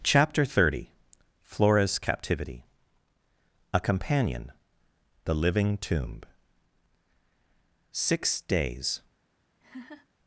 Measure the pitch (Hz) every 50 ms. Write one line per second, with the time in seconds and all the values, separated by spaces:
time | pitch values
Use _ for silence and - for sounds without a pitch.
0 | - - - 139 151 156 - 160 143 127 - 101 90 76 71 - - - _ _
1 | _ _ - _ _ _ _ _ _ - - - 104 104 107 104 101 95 - -
2 | - - - - - - 85 73 76 - 62 60 - _ _ _ _ _ _ _
3 | _ _ _ _ _ _ _ _ _ _ _ _ _ _ - 92 - - 98 92
4 | - - 147 143 123 82 62 60 60 64 - _ _ _ _ _ _ _ _ _
5 | _ _ _ _ _ - 80 78 80 87 87 104 101 104 104 101 - - 87 76
6 | 64 57 53 53 - - _ _ _ _ _ _ _ _ _ _ _ _ _ _
7 | _ _ _ _ _ _ _ _ _ _ _ _ _ _ _ _ _ _ - -
8 | - - 170 165 - - - - _ - 95 85 73 62 60 65 64 - - -
9 | _ _ _ _ _ _ _ _ _ _ _ _ _ _ - 262 240 - 302 -
10 | _ _ _ _ _